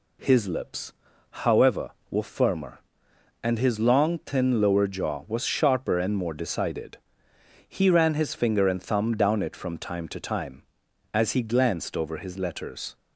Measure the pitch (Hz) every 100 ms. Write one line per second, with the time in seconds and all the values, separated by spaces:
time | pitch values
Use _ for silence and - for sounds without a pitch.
0 | _ _ - 127 101 78 64 - - _
1 | _ _ _ - 123 110 131 95 65 _
2 | _ 104 - - 120 82 67 - _ _
3 | _ _ _ _ 117 113 127 107 117 131
4 | 160 170 - 139 127 120 104 98 101 95
5 | 82 71 92 117 - - 151 131 107 90
6 | 92 101 87 76 82 - 92 71 55 -
7 | _ _ _ _ _ - _ - 190 170
8 | 160 147 - - 117 104 95 92 - 104
9 | 110 107 101 107 85 - 90 82 - 87
10 | 82 90 - 104 73 65 _ _ _ _
11 | _ 107 113 131 113 120 127 87 - 85
12 | 78 80 95 90 90 - 78 64 - -
13 | _